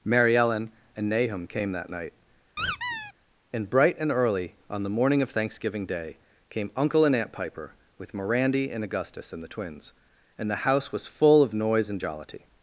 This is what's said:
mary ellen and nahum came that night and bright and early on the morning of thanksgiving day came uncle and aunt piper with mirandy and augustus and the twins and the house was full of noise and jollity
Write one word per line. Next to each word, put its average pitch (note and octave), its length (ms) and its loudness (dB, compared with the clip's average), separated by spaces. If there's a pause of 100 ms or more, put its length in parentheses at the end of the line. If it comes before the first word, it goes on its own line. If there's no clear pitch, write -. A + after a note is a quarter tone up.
mary A#2 320 4
ellen A2+ 360 2 (240)
and G#2+ 120 -2
nahum G#2+ 380 0
came G2+ 280 -4
that F2 180 -8
night E2+ 220 -10 (1400)
and G#2+ 160 -6
bright C3 300 4
and D#3 120 -2
early G#2+ 440 0 (140)
on G2+ 160 -4
the G2+ 40 -4
morning C3+ 320 2
of C3 80 0
thanksgiving G#2+ 560 -4
day E2+ 340 -6 (300)
came G#2 280 -4
uncle D#3 280 2
and C#3 100 4
aunt A2+ 180 -2
piper D#2+ 420 -8 (240)
with F#2 140 -12
mirandy B2+ 600 0
and A2 120 -4
augustus F#2 480 -6
and E2 100 -8
the D#2+ 60 -12
twins E2 440 -10 (460)
and G#2+ 100 -2
the G#2 140 -2
house C#3 300 2
was - 160 -6
full D3+ 340 8
of A#2 100 2
noise A2 380 2
and G2 100 -4
jollity D#2 500 -8 (140)